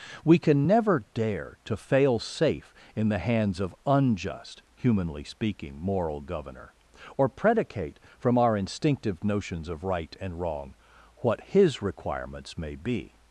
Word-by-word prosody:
We 165 +2 +8
can 145 -2 +4
never 200 - +4
dare 110 -5 -3
to - - -3
fail 135 -4 +3
safe - - -1 0.2
in 110 0 +1
the 105 - +1
hands 105 -6 0
of 95 -4 -4
unjust 135 -9 +1
humanly 85 - 0
speaking 80 -5 -6
Moral 85 -4 -3
Governor, 70 -2 -11 0.4
or 135 0 +5
predicate 195 - 0 0.2
from 120 0 +3
our 120 -2 +5
instinctive 105 - -1
notions 95 -5 -3
of 85 0 -8
right 90 -4 -4
and 90 -3 -8
wrong 70 -6 -6 0.4
what - - 0
his 190 - +4
requirements 70 -8 -7
may 75 -4 -8
be. 110 - -6
100 Hz, 140 wpm, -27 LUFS, 85-125 Hz, 0.4 s, We